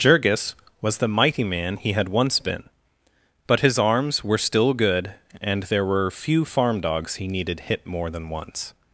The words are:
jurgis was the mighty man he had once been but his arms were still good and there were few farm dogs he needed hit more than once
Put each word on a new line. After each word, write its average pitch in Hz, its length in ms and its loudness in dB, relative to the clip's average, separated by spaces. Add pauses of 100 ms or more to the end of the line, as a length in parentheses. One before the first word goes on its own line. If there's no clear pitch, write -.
jurgis 123 540 4 (260)
was 110 160 -2
the 120 100 0
mighty 120 360 2
man 90 340 -2
he 110 140 -4
had 98 180 0
once 120 300 0
been - 240 -6 (840)
but 117 140 4
his 127 180 2
arms 123 460 0
were 107 160 2
still 117 340 2
good 95 400 0 (260)
and 101 220 -2
there 101 240 0
were 95 240 0
few 156 340 -2
farm 123 380 0
dogs 80 360 -4
he 95 120 -8
needed 87 400 -4
hit - 180 -4
more 85 240 -6
than 82 200 -10
once - 420 -10 (220)